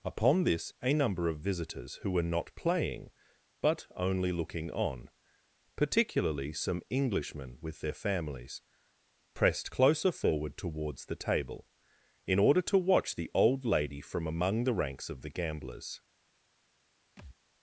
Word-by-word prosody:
Upon 145 Hz, +11 st, +3 dB
this 85 Hz, -, 0 dB
a 130 Hz, +3 st, +3 dB
number 95 Hz, -, +2 dB
of 75 Hz, -2 st, -4 dB
visitors 90 Hz, -3 st, -4 dB
who -, -, -4 dB
were 85 Hz, -2 st, +1 dB
not 85 Hz, -1 st, -2 dB
playing, -, -, -1 dB, 0.5 s
but -, -, +2 dB
only 90 Hz, 0 st, 0 dB
looking 85 Hz, -1 st, -4 dB
on 60 Hz, -2 st, -3 dB, 0.6 s
(particularly 75 Hz, -1 st, +1 dB
some 85 Hz, +3 st, -2 dB
Englishmen 80 Hz, -, -2 dB
with 80 Hz, -1 st, -8 dB
their 75 Hz, -, -2 dB
families), 75 Hz, -10 st, -4 dB, 0.7 s
pressed -, -, +2 dB
closer 150 Hz, +7 st, +5 dB
forward 75 Hz, -, -1 dB
towards 75 Hz, -5 st, -5 dB
the -, -, -5 dB
table, -, -, -2 dB, 0.6 s
in 95 Hz, -, +2 dB
order 145 Hz, -, +7 dB
to 195 Hz, +2 st, +3 dB
watch 185 Hz, 0 st, +3 dB
the 85 Hz, -, -4 dB
old 130 Hz, +3 st, +4 dB
lady 75 Hz, -, +1 dB
from 80 Hz, +2 st, -4 dB
among 95 Hz, +8 st, +1 dB
the 125 Hz, 0 st, +2 dB
ranks 70 Hz, -, -3 dB
of 65 Hz, -, -8 dB
the 75 Hz, -, -9 dB
gamblers. 75 Hz, -7 st, -6 dB
85 Hz, 135 wpm, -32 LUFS, 75-110 Hz, 0.7 s, order